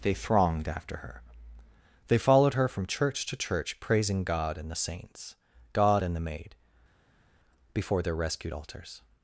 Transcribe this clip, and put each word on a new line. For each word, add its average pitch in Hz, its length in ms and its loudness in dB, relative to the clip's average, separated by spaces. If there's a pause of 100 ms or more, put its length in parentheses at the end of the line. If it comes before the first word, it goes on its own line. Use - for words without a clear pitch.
They 98 140 0
thronged 82 520 2
after - 300 -8
her. - 240 -14 (840)
They 120 100 4
followed 135 380 6
her 131 140 0
from 95 180 -4
church - 420 -2
to - 80 -8
church, - 440 -4
praising 104 440 0
God 80 340 -2
and 78 140 -10
the 82 40 -8
saints, - 600 -10 (380)
God 104 300 6
and 85 140 -2
the 82 40 -4
Maid, 80 360 -8 (1160)
before 95 300 0
their 82 120 -2
rescued 80 400 -4
altars. - 500 -14 (220)